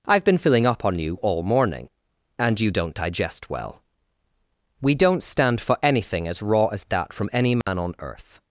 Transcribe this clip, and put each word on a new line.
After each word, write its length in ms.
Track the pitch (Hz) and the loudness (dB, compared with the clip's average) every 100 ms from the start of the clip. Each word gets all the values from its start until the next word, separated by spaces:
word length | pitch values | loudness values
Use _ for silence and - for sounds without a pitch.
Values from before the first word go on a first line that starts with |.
| - | 2
I've 160 | 202 | 2
been 160 | 190 185 | 4 4
filling 260 | 165 120 | 4 4
up 180 | 123 117 | 4 2
on 140 | 104 87 | -2 0
you 220 | 78 90 | -4 -2
all 220 | 107 85 | -2 -2
morning, 460 | 90 123 117 64 62 _ _ _ _ - | 0 2 2 -2 -12 _ _ _ _ -2
and 200 | 117 107 | 0 2
you 120 | 110 | 0
don't 240 | 92 82 | 0 -4
digest 540 | - 85 85 85 - - | -4 -6 -4 -6 -6 -8
well. 340 | 67 53 - _ _ _ _ _ _ _ _ _ _ | -8 -8 -14 _ _ _ _ _ _ _ _ _ _
We 140 | 139 | 0
don't 260 | 143 185 185 | 4 2 2
stand 400 | - - 131 117 | -2 2 2 2
for 160 | - 123 | 0 0
anything 440 | 147 131 - 90 82 | 2 0 -2 -6 -4
as 140 | 87 | -6
raw 260 | 104 110 107 | 0 2 2
as 180 | 101 | -2
that 280 | - 92 - | -4 -4 -4
from 160 | - 104 | -6 -4
any 220 | 123 123 | 0 0
man 240 | 120 101 92 | 0 -2 -4
on 160 | 87 - | -6 -8
earth. 400 | 69 53 - - _ | -14 -16 -20 -20 _